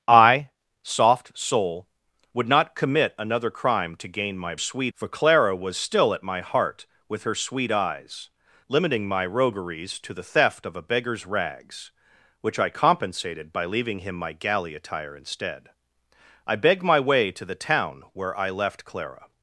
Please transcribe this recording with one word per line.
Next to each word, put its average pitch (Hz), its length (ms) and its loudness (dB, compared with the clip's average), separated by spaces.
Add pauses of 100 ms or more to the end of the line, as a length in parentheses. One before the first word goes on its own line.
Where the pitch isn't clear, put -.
I, 120 420 8 (340)
soft - 540 2
soul, 92 500 -2 (460)
would 117 140 -2
not 143 280 2
commit 139 420 0
another 113 340 -2
crime 95 460 -2
to - 100 -14
gain 98 300 -6
my 87 200 -8
sweet, 127 360 -6
for 107 140 -10
Clara 147 480 4
was 92 220 -6
still 143 360 2
at 87 100 -8
my 92 180 -6
heart 95 440 -2 (220)
with 104 160 -8
her 110 120 -2
sweet 123 360 -4
eyes; 85 560 -4 (400)
limiting 147 400 0
my 95 200 -2
rogueries 95 720 -4
to - 160 -14
the 87 80 -12
theft - 420 2
of 87 100 -8
a 90 60 -10
beggar's 120 460 -4
rags, 82 640 -8 (500)
which - 180 -4
I 95 120 0
compensated 87 800 0
by 87 140 -4
leaving 110 320 -4
him 92 160 -8
my 85 180 -8
galley 87 420 -4
attire 76 400 -10
instead, 71 540 -10 (760)
I 110 80 0
begged 175 280 2
my 165 160 4
way 127 340 2
to - 120 -12
the 90 100 -8
town 82 500 -2 (100)
where 95 200 -4
I 98 140 -2
left 95 360 -4
Clara. 71 420 -10 (160)